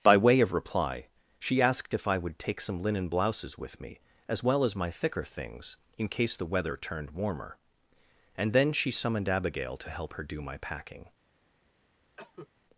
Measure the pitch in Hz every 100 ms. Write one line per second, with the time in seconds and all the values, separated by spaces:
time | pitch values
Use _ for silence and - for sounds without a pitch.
0 | 104 101 117 131 107 85 - 95 73 62
1 | - _ _ _ - 127 127 131 - 110
2 | 104 95 85 78 - 104 - 90 101 101
3 | 90 87 104 107 71 - 67 - 60 -
4 | _ _ - 110 120 143 127 101 87 -
5 | - - - - 60 58 - - _ -
6 | 110 - 117 - 85 92 80 69 - 80
7 | 73 76 104 85 - - _ _ _ _
8 | _ _ _ - 110 123 143 151 - -
9 | 120 110 95 95 90 73 64 65 - 87
10 | 78 - 78 76 69 69 - 76 - -
11 | - _ _ _ _ _ _ _ _ _
12 | _ - - - 247 _ _